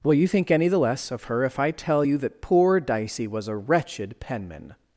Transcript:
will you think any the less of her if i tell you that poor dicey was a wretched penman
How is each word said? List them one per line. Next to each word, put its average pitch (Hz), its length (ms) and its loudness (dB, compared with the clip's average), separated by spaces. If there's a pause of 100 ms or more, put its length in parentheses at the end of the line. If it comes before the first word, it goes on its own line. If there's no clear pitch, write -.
will 151 120 4
you 165 120 4
think 190 240 2
any 165 200 4
the 190 100 2
less 120 320 0
of 123 140 -10
her 120 180 -2
if 131 160 -2
i 143 120 0
tell 147 340 0
you 143 160 0
that 131 220 -6
poor 185 380 4
dicey 113 460 -4
was 107 220 -6
a 107 80 -6
wretched 110 640 -4
penman 85 560 -10 (200)